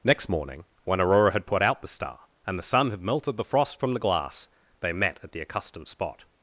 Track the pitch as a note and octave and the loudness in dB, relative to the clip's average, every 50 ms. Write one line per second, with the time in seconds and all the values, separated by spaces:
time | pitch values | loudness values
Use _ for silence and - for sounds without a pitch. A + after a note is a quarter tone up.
0 | - - C#3+ - - - F2+ D#2 D2 C2+ C2+ C#2+ E2 _ _ _ _ - F#2+ F#2 | 4 2 2 2 2 -2 -2 -2 -2 -6 -12 -16 -18 _ _ _ _ -2 2 4
1 | F#2 F#2 G2 G#2 G#2 G2 F2+ G#2+ - - G2+ F#2 G2 A2 C3+ - - - - - | 4 6 6 8 6 6 4 2 -2 0 2 4 4 2 2 0 -6 -12 -8 -8
2 | - C#2 A#1+ - - _ _ _ _ - F#2+ F2 - - - B2+ C#3+ B2+ G#2 F#2 | -8 -10 -10 -14 -20 _ _ _ _ -6 -6 -6 -2 2 2 2 2 2 -4 -4
3 | F2 G2+ B2+ D3+ - C#3+ A#2+ G#2+ A2+ - - C3+ C#3+ - - - - B2+ B2 A#2 | -4 -4 -4 -2 -4 -4 -4 -4 -4 0 2 2 2 0 -2 -4 -4 -2 -2 0
4 | - G2+ F2+ D#2+ C#2+ C2+ - - - _ _ _ _ _ _ _ - F2 E2+ F#2 | 2 2 2 2 0 -4 -10 -12 -14 _ _ _ _ _ _ _ -4 -4 -2 0
5 | G2+ F2+ D2+ - - D#2+ - E2+ D#2 - - G#2+ - - - E2 D2+ - - _ | -2 -2 -2 -6 -18 -12 -10 -10 -10 -6 -6 -6 -6 -8 -14 -14 -14 -14 -8 _
6 | F#2+ D2+ - _ - _ _ _ | -6 -6 -6 _ -20 _ _ _